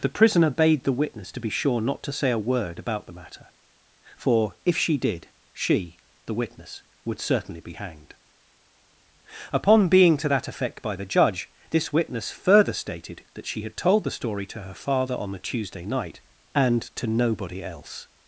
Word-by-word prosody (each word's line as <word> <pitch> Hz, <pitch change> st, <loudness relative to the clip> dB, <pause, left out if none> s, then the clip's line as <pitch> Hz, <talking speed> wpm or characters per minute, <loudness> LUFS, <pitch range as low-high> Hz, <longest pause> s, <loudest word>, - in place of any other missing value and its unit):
The -, -, +1 dB
prisoner 185 Hz, -8 st, +5 dB
bade 155 Hz, 0 st, +3 dB
the 135 Hz, -, +2 dB
witness 125 Hz, -7 st, -4 dB
to -, -, -8 dB
be 115 Hz, -2 st, -4 dB
sure 125 Hz, +2 st, 0 dB
not 120 Hz, +5 st, -2 dB
to 140 Hz, -, -5 dB
say 140 Hz, -2 st, 0 dB
a 115 Hz, -, 0 dB
word 110 Hz, -6 st, -2 dB
about 110 Hz, -3 st, -4 dB
the -, -, -16 dB
matter; 90 Hz, -1 st, -17 dB, 0.7 s
for, 110 Hz, -3 st, +1 dB
if 175 Hz, -2 st, +3 dB
she 160 Hz, -2 st, +2 dB
did, 90 Hz, -, -3 dB, 0.3 s
she 85 Hz, -2 st, -1 dB, 0.3 s
(the -, -, -5 dB
witness) -, -, -7 dB, 0.2 s
would -, -, -5 dB
certainly 80 Hz, -, -2 dB
be 85 Hz, -, -13 dB
hanged. 80 Hz, -5 st, -12 dB, 1.4 s
Upon 210 Hz, -3 st, +6 dB
being 180 Hz, -4 st, +8 dB
to 150 Hz, +1 st, -2 dB
that 140 Hz, -2 st, 0 dB
effect 125 Hz, -3 st, -5 dB
by 105 Hz, -3 st, -4 dB
the 100 Hz, -, -7 dB
judge, 95 Hz, -, +2 dB, 0.2 s
this 160 Hz, -1 st, 0 dB
witness 145 Hz, -8 st, -1 dB
further 205 Hz, +2 st, +5 dB
stated -, -, -8 dB
that -, -, -13 dB
she -, -, -4 dB
had 110 Hz, +1 st, -9 dB
told 200 Hz, +5 st, +3 dB
the -, -, -2 dB
story 100 Hz, -4 st, -4 dB
to 110 Hz, -, -10 dB
her 95 Hz, 0 st, -12 dB
father 130 Hz, -2 st, -1 dB
on 100 Hz, -1 st, -6 dB
the 95 Hz, -, -8 dB
Tuesday 95 Hz, -3 st, -6 dB
night, -, -, -4 dB, 0.3 s
and 125 Hz, -4 st, +3 dB
to 120 Hz, -, -4 dB
nobody 110 Hz, -6 st, -1 dB
else. 85 Hz, -, -11 dB
120 Hz, 185 wpm, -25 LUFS, 100-150 Hz, 1.4 s, being